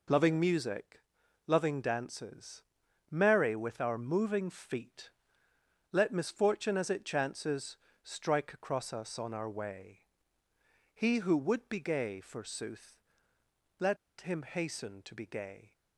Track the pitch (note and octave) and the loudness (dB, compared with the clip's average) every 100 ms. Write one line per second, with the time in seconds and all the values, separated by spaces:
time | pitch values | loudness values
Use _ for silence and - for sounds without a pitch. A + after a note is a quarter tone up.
0 | - C#3+ D#3+ D#3+ F3 E3+ A#2 G2 - - | 4 6 6 4 2 2 0 -6 -10 -20
1 | _ _ _ _ - D#3+ D#3+ C#3+ B2 A#2 | _ _ _ _ 2 4 4 0 0 -2
2 | B2 - G#2 - - - _ _ _ _ | -4 -10 -12 -14 -18 -20 _ _ _ _
3 | _ D#3 G3+ G#3+ C3 A2 A2+ - A#2+ A#2 | _ 2 6 6 4 0 -4 -2 -2 -2
4 | B2 F3 G#3+ G#3 F#3 - - B2 A#2+ - | 0 0 2 -2 -2 -8 -6 -6 -6 -18
5 | - _ _ _ _ _ _ _ _ - | -20 _ _ _ _ _ _ _ _ 2
6 | G#3 F3 D#3+ - G#3 G#3 - G3 F3+ F#3 | 2 2 -4 4 4 4 0 0 0 -2
7 | - D3 C3+ B2+ D#3 C#3+ - - _ _ | 0 0 0 -2 -2 -2 -4 -16 _ _
8 | - - - D3 - - - C3+ - A#2 | -16 -6 2 2 0 -16 -4 -4 -2 -8
9 | A2 - A2+ A2 A2 G#2 G#2 F#2+ F#2+ G2 | -8 -8 -6 -4 -6 -6 -6 -8 -16 -20
10 | _ _ _ _ _ _ _ _ _ _ | _ _ _ _ _ _ _ _ _ _
11 | A3 A#3+ F#3 D#3 C#3+ A#3 _ G3+ D3+ D3+ | 0 2 4 2 4 0 _ -6 -2 0
12 | A2+ F#2+ - B2 G#2 - A2+ A2 - _ | -2 -6 -10 -10 -10 -8 -8 -8 -16 _
13 | _ _ _ _ _ _ _ _ F#3 G3+ | _ _ _ _ _ _ _ _ 0 0
14 | _ - F3+ E3 C3+ F3+ E3+ - A2+ G2 | _ -12 -4 -4 -4 -4 -4 -6 -10 -12
15 | - A2+ G#2+ A2 G2 G2+ G#2+ _ _ | -14 -12 -8 -8 -8 -14 -20 _ _